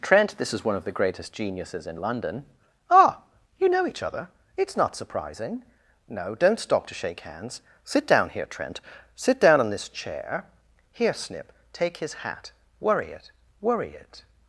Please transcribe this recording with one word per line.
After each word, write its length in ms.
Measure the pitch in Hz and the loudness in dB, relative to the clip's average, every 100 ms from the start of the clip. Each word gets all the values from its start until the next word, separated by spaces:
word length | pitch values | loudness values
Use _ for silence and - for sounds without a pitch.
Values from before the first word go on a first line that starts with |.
Trent, 340 | - 196 208 - | 8 6 6 -2
this 160 | 123 | -4
is 120 | 110 | -2
one 100 | 113 | -2
of 80 | 98 | -2
the 80 | 98 | -4
greatest 400 | 92 95 90 - | 0 0 0 -12
geniuses 540 | - 104 92 85 90 | -6 -6 -6 -8 -8
in 160 | 80 82 | -10 -6
London... 460 | 101 120 85 110 - _ _ _ _ | -6 -4 -6 -8 -12 _ _ _ _
Ah! 320 | 370 349 - _ _ _ _ | 6 6 2 _ _ _ _
You 100 | 370 | 2
know 180 | 359 349 | 2 -2
each 160 | - | -4
other? 280 | 185 - 175 _ _ - | -6 -6 -10 _ _ -4
It's 220 | 381 214 | -4 0
not 180 | 143 - | 0 -2
surprising! 680 | - 98 76 76 117 240 - _ _ _ _ | -8 -6 -6 -8 -8 -8 -12 _ _ _ _
No, 280 | 107 90 110 | -8 -8 2
don't 240 | 180 220 | 2 2
stop 280 | - 110 - | 0 0 0
to 60 | |
shake 260 | - 87 85 | -8 -8 -8
hands. 400 | 85 78 113 - _ _ | -14 -12 -12 -14 _ _
Sit 240 | - 180 - | -2 -2 6
down 220 | 127 87 | 4 4
here, 160 | 104 - | -4 -8
Trent. 340 | - 71 - - - _ | -8 -10 -10 -16 -20 _
Sit 280 | - - 262 | -2 0 6
down 180 | 175 147 | 8 8
on 120 | 110 | 4
this 180 | 101 - | -2 -8
chair... 560 | - - 73 - 151 - _ _ _ _ | -12 -10 -10 -8 -10 -10 _ _ _ _
Here, 200 | - 226 | -2 -2
Snip, 380 | - - 85 - _ _ | -2 -10 -12 -14 _ _
take 240 | - 175 175 | -4 -4 -4
his 160 | 156 | -10
hat. 400 | - - - - _ _ _ | -8 -10 -10 -16 _ _ _
Worry 320 | 214 190 80 | 0 0 -2
it! 200 | 78 - _ _ _ | -14 -20 _ _ _
Worry 300 | 208 226 95 | -2 -2 -4
it! 340 | 73 - - _ _ | -12 -20 -20 _ _